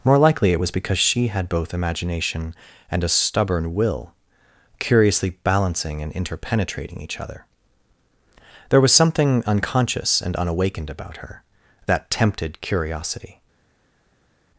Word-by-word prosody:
More 135 +2 +6
likely 150 - +5
it 85 - 0
was 90 -1 -2
because 95 0 -3
she 120 +5 +3
had 95 -5 -4
both 85 -1 -3
imagination 85 -1 -4 0.3
and 90 -1 -2
a 85 - -1
stubborn 85 -1 +1
will, 110 +3 -2 0.7
curiously 100 -5 +3
balancing 90 -5 -1
and 75 0 -8
interpenetrating 90 -2 -5
each - - -9
other. - - -12 1.2
There 135 - +7
was 135 -2 +6
something 150 -7 +5
unconscious 105 +4 +1
and 90 0 -5
unawakened 90 -2 -3
about - - -12
her, - - -16 0.4
that - - -1
tempted 100 -8 -1
curiosity. 80 -4 -5
95 Hz, 125 wpm, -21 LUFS, 85-110 Hz, 1.2 s, There